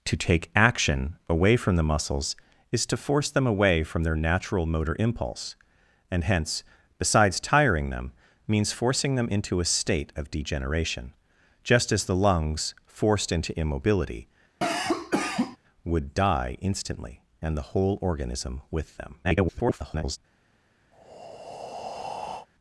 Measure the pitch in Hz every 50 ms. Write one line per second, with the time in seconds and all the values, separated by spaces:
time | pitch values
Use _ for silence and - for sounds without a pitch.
0 | _ - - 85 - - 90 82 - - _ 104 107 120 - - - - 73 65
1 | 67 73 87 _ _ - 85 80 90 104 120 120 - 110 92 85 80 78 76 73
2 | - - 71 69 71 - - - _ _ _ _ _ _ - 113 - - 135 117
3 | - - 143 147 143 - - 143 131 123 104 95 104 98 87 80 80 - - 87
4 | 80 82 80 78 78 80 85 95 - - 104 95 82 80 82 80 78 78 80 -
5 | 107 120 117 - - 60 - - - - - _ _ _ _ _ _ _ _ _
6 | _ _ 92 90 85 95 95 82 76 - - - - - - _ _ _ _ _
7 | 85 - - 113 107 98 - - - - - 147 151 127 90 76 71 67 65 62
8 | 62 64 - _ _ _ _ _ _ - 107 107 104 - - - 117 123 139 -
9 | - 139 135 127 117 - 101 104 - - 101 90 87 - - - - - 104 76
10 | 69 - _ - 71 - - 78 71 - 78 71 65 67 78 82 80 - - -
11 | 62 64 - _ _ _ _ _ _ _ _ _ _ - 120 120 - - 113 98
12 | - - 95 92 101 101 92 82 78 78 78 78 - - - _ _ _ - -
13 | 113 107 107 101 - - 95 82 82 - - - 80 76 73 69 - 104 107 92
14 | 71 64 60 57 - _ _ _ _ _ _ _ - - - - - - 349 -
15 | - - - - - - - - - - - _ _ _ _ _ _ 87 85 82
16 | 71 69 - - 98 101 85 65 64 62 - - 87 95 98 - - - - -
17 | - 58 - _ _ _ _ _ 80 80 80 73 69 - - 95 95 95 101 -
18 | - 92 82 71 69 60 62 - - 65 64 69 - _ - 80 76 - - -
19 | - - 76 _ - 92 82 98 95 82 - - 117 123 - - - - - 80
20 | 78 69 - - _ _ _ _ _ _ _ _ _ _ _ _ _ _ _ _
21 | - - - - - - - - - - - - - - - - - - - -
22 | - - - - - - - - - _ _ _